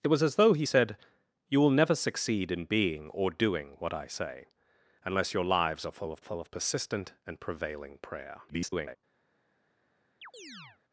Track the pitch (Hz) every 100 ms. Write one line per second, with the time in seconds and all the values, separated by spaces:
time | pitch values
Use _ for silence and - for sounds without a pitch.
0 | 143 151 156 - 220 151 143 135 113 104
1 | - _ _ _ _ 139 147 135 156 156
2 | - - - 110 87 87 82 107 95 76
3 | 76 - 95 82 110 82 71 71 82 78
4 | 69 - 78 64 - _ _ _ _ _
5 | 92 95 92 98 90 92 82 78 78 -
6 | 82 80 - 87 82 87 - 135 - 107
7 | 92 _ - 80 - 82 78 76 71 69
8 | - 78 69 73 - 80 90 87 69 62
9 | _ _ _ _ _ _ _ _ _ _
10 | _ _ 880 480 339 214 139 107 _